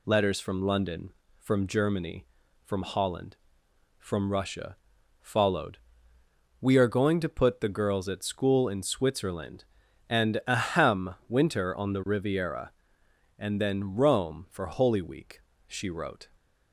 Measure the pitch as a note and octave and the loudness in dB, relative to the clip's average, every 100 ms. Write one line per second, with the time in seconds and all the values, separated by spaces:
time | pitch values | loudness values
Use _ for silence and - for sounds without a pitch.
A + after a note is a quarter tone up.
0 | - G#2+ G2+ G2 - F#2 G2 G2 F2+ E2 | 2 2 4 0 -4 -2 0 0 -2 -6
1 | F#2 _ _ _ - G#2 F#2+ G#2+ G#2 G2 | -12 _ _ _ -2 0 2 0 0 -2
2 | E2+ F#2 - _ _ _ _ G2 F2+ G#2+ | -4 -10 -16 _ _ _ _ -6 -2 -2
3 | G2 E2+ F2+ - _ _ _ _ _ _ | -2 -2 -12 -20 _ _ _ _ _ _
4 | - A2 G2 G2 F#2+ - D#2 - _ _ | -4 -2 0 -2 -4 -10 -12 -16 _ _
5 | _ _ - A2 G2+ F2 D#2 - - _ | _ _ -2 4 4 2 -6 -14 -20 _
6 | - - _ _ _ _ B2+ C3 A#2+ B2 | -20 -20 _ _ _ _ 4 6 6 4
7 | C#3+ E3+ A#2+ - B2+ A#2+ G#2+ F#2+ G#2 G2 | 2 2 -2 2 2 2 -4 0 0 0
8 | F#2+ F#2 - - C3+ C3 A#2+ G2 F2+ - | -2 -6 -8 0 2 4 2 -4 -6 -2
9 | C3 C3+ G2 E2+ C2 F#2 _ _ _ _ | -2 0 -6 -6 -10 -16 _ _ _ _
10 | - A#2 A2 G#2+ - A#2+ - F3+ C#3 G2 | -2 0 2 0 0 -2 0 4 4 4
11 | F#2 - - A#2+ D#3+ A2 F#2 F#2 G2+ G2 | -4 -10 -4 0 2 0 -2 -2 -2 -2
12 | F#2+ G#2 G2+ F#2+ F2+ B1+ - _ _ _ | -2 -2 0 -2 -4 -6 -12 _ _ _
13 | _ _ _ - G#2 G#2 G#2 G2 G2 G2 | _ _ _ -8 -4 0 0 0 -4 2
14 | D3 A#2+ E2 D#2 F#2 - F#2 - B2+ G#2+ | 4 4 0 -10 -16 -10 -10 0 2 2
15 | D#2+ D2 - - _ _ _ - G2 E2 | -4 -12 -16 -20 _ _ _ -8 -8 -6
16 | C#2+ - - _ _ _ _ | -8 -12 -20 _ _ _ _